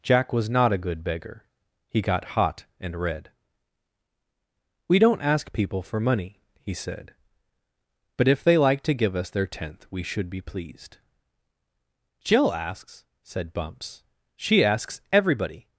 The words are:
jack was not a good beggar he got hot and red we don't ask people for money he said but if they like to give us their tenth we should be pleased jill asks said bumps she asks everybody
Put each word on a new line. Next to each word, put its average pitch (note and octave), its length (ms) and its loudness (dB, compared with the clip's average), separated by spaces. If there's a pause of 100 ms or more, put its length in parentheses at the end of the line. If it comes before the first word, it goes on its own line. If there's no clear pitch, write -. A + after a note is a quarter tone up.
jack B2+ 300 2
was A2+ 160 0
not B2 240 2
a F#2+ 60 0
good E2+ 240 -6
beggar E2+ 420 -8 (420)
he A2+ 140 0
got F#2+ 360 -2
hot F2+ 280 0 (140)
and F2 200 -8
red D#2+ 300 -4 (1600)
we F#3 100 4
don't A3+ 240 4
ask D3 300 -2
people F#2+ 300 -2
for A2 180 -6
money G#2+ 400 -2 (180)
he G2 160 -8
said - 400 -10 (1000)
but B2+ 120 4
if C#3 140 2
they E3+ 140 6
like C#3 280 4
to C#3 160 0
give G2+ 140 2
us F2+ 160 -2
their G2 160 0
tenth - 440 -12
we F#2 120 -6
should F2+ 280 -6
be F#2 120 -8
pleased - 560 -12 (1300)
jill A3+ 300 4
asks E2 500 -10 (180)
said E2+ 320 -8
bumps - 500 -10 (320)
she G3+ 280 2
asks - 380 -2 (100)
everybody C3 560 0 (120)